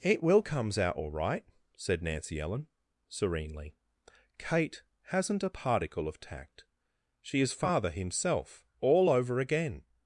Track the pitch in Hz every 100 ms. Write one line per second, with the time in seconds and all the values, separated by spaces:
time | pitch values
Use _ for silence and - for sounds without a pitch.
0 | 180 214 165 202 - 147 110 104 90 -
1 | 78 76 85 175 - _ _ _ - 87
2 | 82 78 - 78 76 117 151 _ _ _
3 | _ - 98 82 78 76 76 _ _ _
4 | - - _ - - 165 156 - _ _
5 | - 185 185 202 190 - 131 113 82 -
6 | 78 - - 67 67 - _ _ _ _
7 | _ _ - 139 139 - 175 165 95 76
8 | 90 - 180 123 - - _ _ 127 170
9 | 180 127 123 123 131 156 165 78 _ _